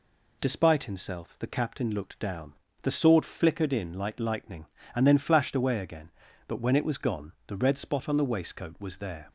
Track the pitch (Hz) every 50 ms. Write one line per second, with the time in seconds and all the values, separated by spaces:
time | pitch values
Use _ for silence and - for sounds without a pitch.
0 | _ _ _ _ _ _ _ _ - 131 - - 175 165 160 147 - - 98 92
1 | - - 92 87 85 - - _ - - - - 120 113 - - 123 113 104 104
2 | 92 _ - _ - 101 90 82 78 76 - _ _ _ _ _ - 135 - -
3 | - 160 165 160 151 - - - - 165 151 - 160 139 135 113 90 82 85 95
4 | 98 107 110 - 113 117 110 113 _ - 95 80 80 _ _ _ - - - 123
5 | 127 143 143 139 - - 165 151 135 - - 131 123 131 123 104 95 87 85 78
6 | 78 85 _ _ - - - _ _ - - - 113 123 127 147 - 156 139 -
7 | - 127 92 76 73 78 _ _ _ - 104 98 120 131 143 - - - 147 135
8 | - 151 147 147 147 127 117 98 85 - - - 92 82 78 - 101 95 - -
9 | 104 95 85 78 76 -